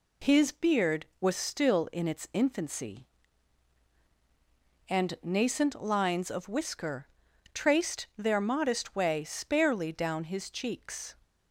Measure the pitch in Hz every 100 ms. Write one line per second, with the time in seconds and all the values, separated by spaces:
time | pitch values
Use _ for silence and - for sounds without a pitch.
0 | _ _ - 285 294 - 339 277 170 156
1 | - _ 185 180 - - 285 185 - 170
2 | 165 151 - 190 262 - 151 - 113 98
3 | - _ _ _ _ _ _ _ _ _
4 | _ _ _ _ _ _ _ _ - 190
5 | 185 - 170 190 247 - 294 - 214 202
6 | 190 175 180 175 185 240 320 - 165 135
7 | - _ _ _ _ - 302 302 349 -
8 | - - 214 208 202 277 277 233 - 196
9 | 175 156 156 - - 294 320 220 160 160
10 | 165 156 160 190 - - 247 196 - -
11 | - - _ _ _